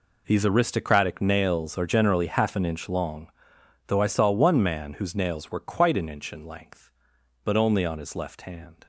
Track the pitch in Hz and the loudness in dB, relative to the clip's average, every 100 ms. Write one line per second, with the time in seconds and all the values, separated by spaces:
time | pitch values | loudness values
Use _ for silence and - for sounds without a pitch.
0 | _ _ - 107 104 104 117 110 - 101 | _ _ 0 2 4 2 2 -4 4 4
1 | 92 - 98 101 95 85 80 - 87 113 | 4 0 0 2 2 0 -2 -4 0 2
2 | 107 90 87 - 110 101 87 82 - 90 | 4 2 0 0 0 0 -2 -4 -4 -4
3 | 85 78 80 _ _ _ _ _ - 101 | -4 -8 -16 _ _ _ _ _ -2 0
4 | 104 - 104 101 160 156 95 78 73 73 | 2 2 2 4 4 4 2 -2 -8 -6
5 | 92 95 90 80 - 90 - - 175 120 | -4 -2 -2 -4 -6 -10 -10 0 2 2
6 | 80 73 - 80 80 80 - - - _ | -4 -8 -12 -12 -14 -16 -18 -20 -20 _
7 | _ _ _ _ - 104 113 104 87 78 | _ _ _ _ -2 0 2 2 0 -4
8 | 73 92 76 - - 85 80 85 | -8 -8 -10 -12 -14 -14 -16 -20